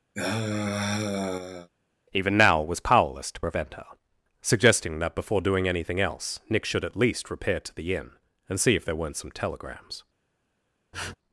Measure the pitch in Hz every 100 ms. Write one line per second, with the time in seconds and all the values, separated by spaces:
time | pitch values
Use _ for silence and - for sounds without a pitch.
0 | _ - 101 110 110 104 104 104 101 104
1 | 104 98 95 92 90 90 87 _ _ _
2 | _ 95 95 104 107 80 78 87 - 120
3 | 78 69 - - 85 87 78 - - -
4 | _ _ _ _ - 110 117 - 85 78
5 | 82 - - 101 92 95 92 87 80 90
6 | 95 - - - _ 107 - 98 82 95
7 | 120 - - 85 - 92 - - 82 90
8 | 60 _ _ _ _ 95 - 95 - 80
9 | 78 73 71 - 95 73 - - - -
10 | _ _ _ _ _ _ _ _ _ -
11 | - - _